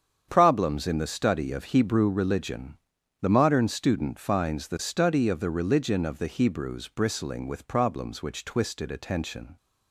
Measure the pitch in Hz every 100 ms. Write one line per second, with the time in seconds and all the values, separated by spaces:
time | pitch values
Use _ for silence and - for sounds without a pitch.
0 | _ _ _ 180 175 113 85 73 90 80
1 | 78 - 117 85 67 67 - 131 107 113
2 | 104 95 95 98 - 58 65 - _ _
3 | _ _ 95 113 151 143 110 - 139 92
4 | 73 62 - 101 82 76 - 85 - -
5 | 170 151 113 85 90 82 87 139 127 95
6 | 80 67 82 - 120 78 65 62 - -
7 | 110 - 71 62 65 71 - 120 123 69
8 | 60 - 73 - - 120 110 - 76 69
9 | - 90 78 - 60 - _ _ _